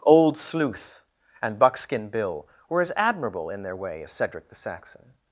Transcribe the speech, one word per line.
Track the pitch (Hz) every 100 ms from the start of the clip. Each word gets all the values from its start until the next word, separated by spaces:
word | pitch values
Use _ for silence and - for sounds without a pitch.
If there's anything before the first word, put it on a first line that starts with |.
"Old | - 160 160
Sleuth" | 151 - 165 143 95 - - _ _ _ _
and | 117 107
"Buckskin | 131 - - 120 107
Bill" | 113 101 78 - _ _
were | 170
as | 165 202
admirable | 220 208 120 90 80
in | 101
their | 95
way | 92 95 80
as | 78
"Cedric | - 107 82 _
the |
Saxon." | - 110 85 - - 123 _ _